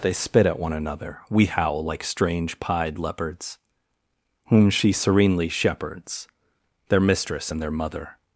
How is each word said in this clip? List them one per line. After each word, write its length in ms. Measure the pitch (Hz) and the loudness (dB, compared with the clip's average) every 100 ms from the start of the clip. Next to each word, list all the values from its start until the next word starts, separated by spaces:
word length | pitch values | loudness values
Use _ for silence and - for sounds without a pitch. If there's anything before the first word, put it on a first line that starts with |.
They 120 | 95 | -2
spit 320 | 90 - 117 | -2 2 4
at 140 | 92 78 | 4 0
one 140 | 82 | -4
another, 460 | 80 76 73 - - - | -4 -6 -6 -10 -14 0
we 160 | 107 | 4
howl 380 | 101 - 82 76 | 4 2 0 -2
like 200 | 80 78 | -4 -6
strange 560 | - - 87 85 82 - | -8 -2 -2 0 -4 -6
pied 380 | - 85 80 78 | -4 -2 -2 -4
leopards 600 | 82 - 82 85 - - _ _ _ _ _ _ _ _ _ | -8 -6 -8 -8 -16 -16 _ _ _ _ _ _ _ _ _
Whom 180 | 110 101 | 6 6
she 220 | - 107 | 4 2
serenely 560 | 95 - 98 101 90 82 | 2 2 4 4 2 -2
shepherds, 800 | - 98 76 78 85 - - - _ _ _ _ _ _ | 0 -2 -2 -10 -12 -14 -14 -14 _ _ _ _ _ _
their 120 | 98 | 2
mistress 520 | 98 95 - 78 - | 4 2 -2 -8 -6
and 100 | 80 | -6
their 100 | 78 | -4
mother. 460 | 78 78 73 76 - _ | -4 -4 -6 -12 -18 _